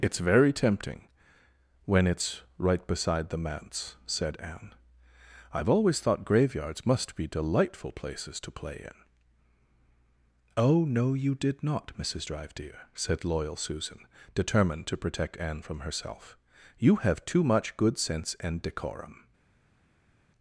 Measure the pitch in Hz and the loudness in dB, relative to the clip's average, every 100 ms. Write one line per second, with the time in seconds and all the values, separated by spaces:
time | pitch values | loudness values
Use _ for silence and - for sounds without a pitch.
0 | 104 - 87 107 143 139 123 101 - - | -2 0 4 6 6 4 2 2 -4 -12
1 | _ _ _ _ _ _ _ _ - 95 | _ _ _ _ _ _ _ _ 2 4
2 | 90 87 - - - - 92 90 - 85 | 4 2 -4 -8 -16 -2 2 2 0 -2
3 | - 82 80 82 80 76 - - - - | 0 -2 -2 -6 -6 -8 -10 -12 -12 -16
4 | - - 78 76 85 87 104 - _ _ | -8 -4 -4 -6 -12 -14 -18 -20 _ _
5 | _ _ - - - - - 185 214 - | _ _ -20 -20 -8 -2 2 4 4 2
6 | - 98 - 107 135 - 73 80 113 131 | 0 0 4 4 4 0 -6 -4 0 0
7 | - - 78 82 78 104 196 - 67 - | 0 -6 -4 -2 0 2 0 -2 -12 -10
8 | - - 76 - - - 73 71 - - | -10 -10 -12 -12 -14 -12 -12 -10 -14 -18
9 | _ _ _ _ _ _ _ _ _ _ | _ _ _ _ _ _ _ _ _ _
10 | _ _ _ _ _ - 123 165 160 117 | _ _ _ _ _ 2 4 4 4 2
11 | 127 135 139 135 135 139 147 147 - - | 2 2 0 2 0 0 -4 -4 -6 -8
12 | - - - 76 76 - 76 - - - | -6 -6 -8 -8 -10 -12 -14 -16 -18 -10
13 | - 85 87 80 76 - - 78 - - | -2 -2 0 -2 -2 -6 -8 -6 -8 -12
14 | - - - - 92 110 92 78 - - | -20 -20 -6 -4 2 4 4 2 -6 -4
15 | 85 - 80 - 80 78 - 78 71 - | -4 -2 -4 -4 -6 -8 -10 -10 -8 -8
16 | - - - - _ _ - _ 123 208 | -10 -14 -18 -20 _ _ -20 _ 4 6
17 | 101 80 - 175 151 110 - - 107 - | 2 0 0 2 4 2 0 0 2 2
18 | - 80 78 - 85 82 80 - 71 - | -4 -4 -6 -6 -4 -4 -4 -6 -8 -8
19 | - - _ _ _ _ _ _ _ _ | -14 -18 _ _ _ _ _ _ _ _
20 | _ _ _ _ | _ _ _ _